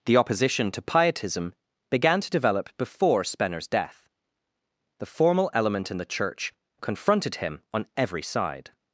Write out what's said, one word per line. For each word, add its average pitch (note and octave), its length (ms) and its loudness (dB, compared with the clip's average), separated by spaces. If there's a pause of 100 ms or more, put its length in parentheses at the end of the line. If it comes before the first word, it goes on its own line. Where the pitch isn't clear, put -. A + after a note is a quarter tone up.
The A#2+ 120 6
opposition A#2+ 540 2
to - 100 -10
Pietism G#2 720 0 (380)
began D#3+ 300 2
to - 100 -10
develop A#2 480 0
before B2 440 2
Spener's F2 460 -4
death. - 400 -4 (920)
The G2+ 80 -10
formal F3 460 2
element G#2 380 0
in F#2+ 80 -6
the F2 120 -8
Church - 440 -6 (260)
confronted E3 560 0
him D#2 240 -6 (140)
on G#2+ 120 -2 (120)
every F2 240 -2
side. D2+ 480 -6 (240)